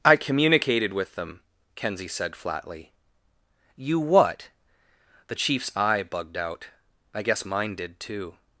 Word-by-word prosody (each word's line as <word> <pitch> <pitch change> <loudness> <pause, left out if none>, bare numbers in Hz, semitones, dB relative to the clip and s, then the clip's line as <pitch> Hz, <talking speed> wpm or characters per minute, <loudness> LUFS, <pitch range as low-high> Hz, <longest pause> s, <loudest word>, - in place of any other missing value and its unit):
"I 155 - +11
communicated 140 -8 +3
with 95 -1 -4
them," - - -9 0.3
Kenzie 95 -4 -5
said 85 - -4
flatly. 80 0 -9 0.8
"You 155 +5 -1
what?" 170 +6 +4 0.8
The - - -7
Chief's 135 -4 0
eye 105 -1 +3
bugged 85 -3 -8
out. 85 -1 -6 0.5
I - - -5
guess - - 0
mine 100 +1 -3
did 90 -1 -10
too. 100 -6 -9
105 Hz, 135 wpm, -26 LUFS, 90-140 Hz, 0.8 s, I